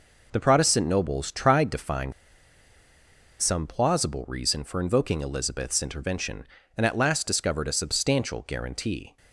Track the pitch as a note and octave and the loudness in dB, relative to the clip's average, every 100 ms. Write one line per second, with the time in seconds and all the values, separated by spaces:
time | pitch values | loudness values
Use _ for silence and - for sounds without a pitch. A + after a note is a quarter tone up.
0 | _ - - A2+ C3+ C3+ D#3+ A#2+ D#2+ G2 | _ -20 -6 0 6 6 6 4 4 2
1 | D#2 C#2 - - C3 C#3 C3+ - - C#2 | 2 -2 -4 2 4 4 2 -2 -4 -4
2 | C2 - - - - - - - _ _ | -4 -8 -20 -20 -20 -20 -20 -20 _ _
3 | _ - - - - F2 D2+ - C3 F3 | _ -20 -20 -4 0 0 -2 2 2 2
4 | E2+ C#2+ B1 B1+ B1 D2+ D2 F#2 F2+ A#2+ | 0 -4 -6 -2 -2 -2 -2 -2 2 2
5 | - E2 C#2 C2+ - C#2 B1+ - C2+ D2 | 2 -2 -2 -4 -4 -4 -2 -2 -2 -6
6 | D#2+ F2+ - G1+ - - _ - A2 A2+ | -4 -4 -4 -8 -14 -20 _ 0 0 2
7 | C#3 D#3+ - - F2+ D#2 D2 - D#2 - | 0 0 -2 0 0 -2 -2 -2 -2 -2
8 | - C3+ - A#1 - B1+ B1 B1 A2+ E2+ | 2 0 0 -8 -6 -6 -4 -6 -6 -6
9 | - _ _ | -10 _ _